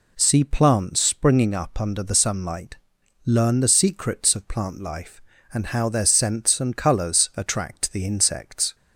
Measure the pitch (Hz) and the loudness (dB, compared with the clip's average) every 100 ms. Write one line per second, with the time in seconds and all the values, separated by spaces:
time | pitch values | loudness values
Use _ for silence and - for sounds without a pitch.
0 | _ - - 143 139 - 151 113 92 - | _ -2 2 4 2 4 4 4 0 -2
1 | - - 147 131 110 98 82 - 107 101 | -2 2 2 4 2 -2 -6 -4 -4 -4
2 | 95 98 117 98 90 82 - - _ _ | -2 0 0 -2 -6 -8 -12 -20 _ _
3 | _ _ - 117 117 123 127 - 196 - | _ _ 0 2 2 2 2 2 2 -2
4 | - - - 104 - - 95 - 95 80 | -8 -2 -2 -2 -4 -6 -4 -8 -10 -10
5 | - - - _ _ 117 98 120 113 113 | -12 -20 -20 _ _ -6 -4 -2 0 0
6 | 101 - 110 113 - - 127 113 151 113 | 2 2 0 -2 0 0 -2 0 2 2
7 | 87 82 - - 98 - 85 - - 101 | 2 0 0 -4 -6 -6 -6 -6 -6 -4
8 | 95 101 - 62 - - - - _ | -4 0 0 -2 -12 -6 -6 -6 _